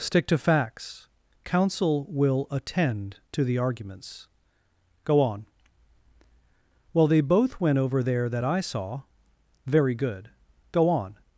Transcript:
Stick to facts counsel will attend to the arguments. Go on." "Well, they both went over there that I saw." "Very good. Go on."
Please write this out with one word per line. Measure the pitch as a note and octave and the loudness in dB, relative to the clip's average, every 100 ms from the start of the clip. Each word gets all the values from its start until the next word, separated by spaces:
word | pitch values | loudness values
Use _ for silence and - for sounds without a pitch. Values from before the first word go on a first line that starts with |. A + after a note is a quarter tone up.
Stick | - F3 | 0 -2
to | - D#3+ | 2 0
facts | - D#3 A2+ - - - _ _ _ _ | 2 2 0 -10 -18 -18 _ _ _ _
counsel | - F3+ F#3+ - F3 D3 C#3+ | -2 0 0 0 0 0 -2
will | C#3+ C#3+ C3 C3+ | 0 2 2 -2
attend | C#3 - - D3+ G#2 G2 - _ | -6 -4 -2 -2 -2 -8 -14 _
to | - | -2
the | B2+ B2 | 0 0
arguments. | B2+ A#2 G2+ F#2+ - - - _ _ _ _ _ _ _ | -2 -4 -12 -14 -16 -20 -20 _ _ _ _ _ _ _
Go | - D3 | 2 2
on." | B2+ G#2 A2 _ _ _ _ _ _ _ _ _ _ _ _ _ _ | 2 -2 -14 _ _ _ _ _ _ _ _ _ _ _ _ _ _
"Well, | E3 | 2
they | D#3 D#3 | 4 4
both | C#3 F#3 B3+ - | 4 2 2 0
went | E3 C#3 | 0 2
over | C3+ C3 | 2 0
there | B2 B2 A#2+ | 0 0 -2
that | A#2+ | -2
I | B2+ F3+ | -2 -2
saw." | - A2 F#2+ C3 - _ _ _ _ _ - | -4 -6 -6 -10 -12 _ _ _ _ _ 0
"Very | D3+ C3+ A#2 | 2 2 0
good. | C3 F#2+ G#2+ _ _ _ _ | -4 -6 -14 _ _ _ _
Go | F3 E3 | 0 2
on." | D#3+ F#2+ G#2+ _ | 0 -4 -14 _